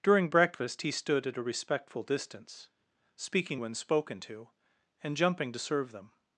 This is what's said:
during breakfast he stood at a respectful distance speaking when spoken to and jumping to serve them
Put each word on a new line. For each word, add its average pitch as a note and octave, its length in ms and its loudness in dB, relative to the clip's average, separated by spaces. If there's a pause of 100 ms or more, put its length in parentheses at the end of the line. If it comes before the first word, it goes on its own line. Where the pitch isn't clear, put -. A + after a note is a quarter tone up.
during G3 260 6
breakfast E3+ 520 4
he D3+ 100 -2
stood C3+ 360 0
at B2+ 100 -4
a B2+ 60 -4
respectful A#2+ 600 -4
distance - 680 -6 (460)
speaking E3+ 460 -2
when A2+ 200 -6
spoken D3 460 -2
to A2 280 -14 (540)
and D3 140 -4
jumping E3 360 2
to A#2 60 -8
serve C#3 320 -4
them G#2 220 -18 (240)